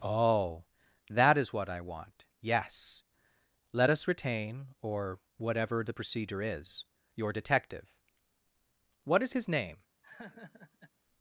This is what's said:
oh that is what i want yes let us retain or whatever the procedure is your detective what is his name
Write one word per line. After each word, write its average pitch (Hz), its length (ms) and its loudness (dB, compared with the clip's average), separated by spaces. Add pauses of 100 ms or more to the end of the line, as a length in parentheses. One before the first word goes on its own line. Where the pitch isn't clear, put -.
oh 104 640 2 (460)
that 131 260 6
is 135 160 0
what 98 160 -2
i 87 100 -6
want 87 460 -12 (140)
yes - 640 -2 (680)
let 123 200 6
us - 180 2
retain 123 600 -4 (140)
or 101 380 -4 (160)
whatever 113 480 0
the 117 160 -6
procedure 104 420 -2
is 95 440 -6 (320)
your 107 160 -2
detective 107 640 -2 (1080)
what 185 180 2
is 254 80 -6
his 240 160 -2
name 110 300 -2 (1400)